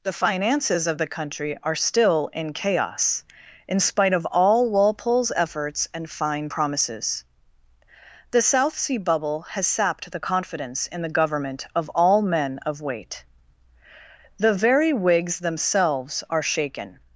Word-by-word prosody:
The 190 -1 -3
finances 195 - +1
of 160 -2 -1
the 160 - 0
country 150 -1 -6
are 160 +1 -2
still 170 -4 +3
in 160 -1 -6
chaos, 200 +6 0 0.4
in 190 - 0
spite 195 0 +3
of 175 -3 +1
all 210 +7 +4
Walpole's 225 +4 +2
efforts 150 -3 -1
and 165 -1 -8
fine 150 -1 -3
promises. 145 - -1 1.1
The 240 -1 +5
South 270 +5 +3
Sea 270 - -1
bubble 155 -6 -1
has 190 0 -2
sapped 205 +1 0
the 175 - -7
confidence 160 -7 -3
in 175 - -9
the 165 - -4
government 150 -4 -1
of 170 -2 -1
all 185 +5 +5
men 150 -9 -1
of 150 0 -5
weight. 115 - -8 1.1
The 220 +1 +4
very 260 +10 +4
Whigs 175 -6 +2
themselves 160 -4 0
are 160 -1 0
shaken. 145 -2 -3
170 Hz, 140 wpm, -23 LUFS, 150-200 Hz, 1.1 s, The